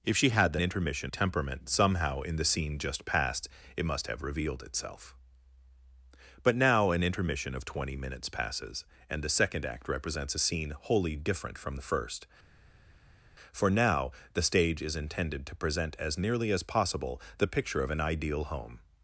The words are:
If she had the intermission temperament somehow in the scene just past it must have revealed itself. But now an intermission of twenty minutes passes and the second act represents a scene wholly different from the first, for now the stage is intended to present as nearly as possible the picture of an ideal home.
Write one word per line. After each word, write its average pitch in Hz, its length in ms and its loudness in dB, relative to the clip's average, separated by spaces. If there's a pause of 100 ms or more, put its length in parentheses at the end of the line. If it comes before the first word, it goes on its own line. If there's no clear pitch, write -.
If 107 140 2
she 139 120 6
had 104 220 6
the 78 100 0
intermission 87 500 0
temperament 69 640 -2
somehow 85 540 2
in 80 160 -4
the 78 80 0
scene 76 320 0
just 71 260 -4
past - 460 0 (260)
it - 80 -2
must 71 220 -2
have 57 160 -6
revealed 71 400 -4
itself. - 540 -10 (1300)
But 120 120 8
now 117 360 6
an 87 120 4
intermission 82 500 -2
of 65 120 -8
twenty 67 320 -4
minutes 64 320 -8
passes - 560 -8 (240)
and 76 120 -4
the 69 80 -2
second 82 360 2
act 64 240 -8
represents 71 440 -4
a - 80 -2
scene 78 280 -2
wholly 85 460 0
different 76 420 -4
from - 180 -6
the 67 80 -8
first, - 460 -4 (1200)
for 98 200 4
now 95 400 4 (240)
the 87 80 2
stage 82 400 4
is 78 120 -4
intended 76 520 -4
to - 80 -10
present 80 400 -2
as 78 240 -4
nearly 113 320 0
as 95 100 2
possible 80 580 0 (200)
the 101 80 4
picture - 340 0
of 67 80 0
an 76 120 0
ideal 78 440 0
home. 60 360 -8 (220)